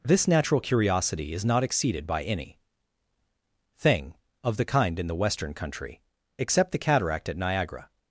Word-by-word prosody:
This 180 +10 +4
natural 155 -4 +4
curiosity 95 - +1
is 90 +6 -5
not 120 +2 +3
exceeded 130 - 0
by - - -2
any - - -6 1.2
thing - - +2 0.3
of 115 -3 -1
the 125 - +1
kind 120 -11 +1
in 90 - -4
the 85 0 -4
western 90 -5 -2
country, - - -10 0.4
except 185 0 +3
the 155 - -2
cataract 135 - +1
at - - -6
Niagara. 95 0 -3
110 Hz, 155 wpm, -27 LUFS, 90-140 Hz, 1.2 s, This